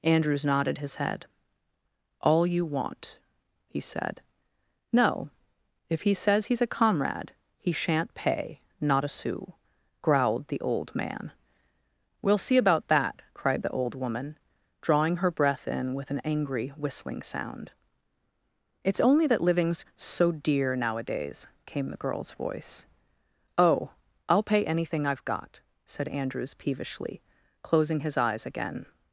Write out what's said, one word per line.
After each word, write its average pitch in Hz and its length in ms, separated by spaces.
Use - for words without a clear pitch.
Andrews 151 400
nodded 143 360
his 143 160
head. - 300
"All 165 260
you 175 180
want," - 540
he - 120
said. - 420
"No, 226 380
if 160 140
he 202 100
says 208 340
he's 240 140
a 233 140
comrade, 170 580
he - 140
shan't 160 420
pay, - 480
not 143 260
a 143 40
sou," - 480
growled 131 460
the - 140
old 113 340
man. - 380
"We'll 202 160
see 254 200
about 196 300
that," 139 340
cried 131 280
the - 100
old 123 240
woman, 131 420
drawing 160 360
her 180 140
breath 143 360
in 131 260
with 135 180
an 143 100
angry 143 480
whistling 143 520
sound. - 500
"It's - 180
only 294 260
that 254 160
living's 170 400
so - 340
dear 143 440
nowadays," 113 720
came 135 240
the - 140
girl's - 280
voice. - 560
"Oh, 165 340
I'll 185 140
pay 208 220
anything 160 400
I've 139 200
got," - 340
said - 220
Andrews 131 460
peevishly, - 680
closing 156 380
his 147 180
eyes 113 280
again. - 400